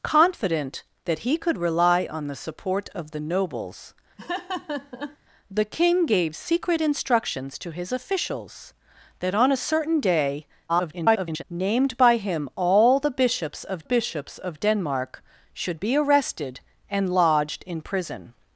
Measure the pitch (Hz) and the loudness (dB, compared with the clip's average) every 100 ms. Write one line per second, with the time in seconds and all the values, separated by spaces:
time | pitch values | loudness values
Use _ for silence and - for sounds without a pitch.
0 | - 302 359 - 185 160 139 - _ _ | 2 4 4 2 -2 0 -2 -8 _ _
1 | - 160 240 320 349 220 170 165 175 175 | -4 -2 0 0 0 0 0 4 4 4
2 | 185 156 147 139 - - 190 190 - 196 | 0 -6 -6 -6 -8 -6 -2 -2 -4 -10
3 | 151 151 151 185 185 127 95 - - _ | -8 -6 -2 -2 -2 -4 -8 -10 -20 _
4 | _ - - 349 - 370 - 294 - - | _ -20 -8 -8 -6 -8 -4 -8 -8 -12
5 | 285 _ _ _ _ 196 214 - 349 349 | -12 _ _ _ _ -2 -2 2 2 4
6 | 311 190 165 - - 339 - 330 311 285 | 4 2 0 -4 -2 -2 0 0 0 0
7 | - 233 - - 135 - 180 156 180 254 | 0 0 0 -8 -8 -10 -8 -8 -6 -6
8 | - 381 - 131 101 - - _ _ - | -4 -4 -2 -6 -8 -16 -20 _ _ -20
9 | - _ 185 202 262 262 - 320 302 320 | -20 _ -2 2 4 2 0 -2 2 0
10 | 208 170 143 143 - _ - 170 170 170 | 2 2 2 -2 -10 _ 0 0 0 0
11 | 170 220 165 160 - 175 190 233 269 - | 2 2 0 -6 -6 -4 0 2 0 4
12 | 247 233 196 165 147 - 180 196 233 269 | 4 4 0 -2 -4 -2 2 6 6 4
13 | 294 262 247 - 151 - - 180 - 247 | 0 0 0 0 -6 -8 -8 -8 0 -2
14 | - 151 139 - 185 156 208 214 160 135 | 0 -6 -8 -10 -10 -2 0 0 0 -2
15 | 127 - _ _ _ - - 165 214 277 | -4 -10 _ _ _ -8 -6 -4 0 2
16 | 285 285 - - 135 127 _ _ _ 196 | 4 4 2 -6 -8 -8 _ _ _ 0
17 | 190 180 170 151 151 - - 165 - 190 | 2 4 6 4 2 -6 -8 -8 -4 -4
18 | 175 117 117 _ _ | -4 -10 -12 _ _